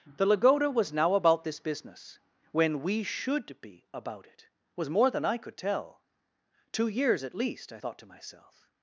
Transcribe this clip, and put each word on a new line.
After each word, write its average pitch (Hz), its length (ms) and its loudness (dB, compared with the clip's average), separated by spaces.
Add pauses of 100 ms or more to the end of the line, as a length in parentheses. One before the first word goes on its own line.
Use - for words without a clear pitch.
(180)
The 196 80 2
Lagoda 254 460 4
was 233 200 0
now 156 220 2
about 165 300 4
this 156 160 -6
business. - 580 -8 (340)
When 156 300 2
we 208 220 -2
should - 580 -4
be 95 320 -18
about 110 320 -8
it, - 220 -20 (280)
was 156 140 -2
more 220 220 4
than 147 120 -2
I 208 140 0
could - 200 -14
tell; 160 440 -6 (720)
two 226 160 -2
years, 214 360 0
at 131 120 -8
least, 220 360 -6
I 110 80 -14
thought 113 220 -8
to 110 80 -20
myself. - 640 -20 (120)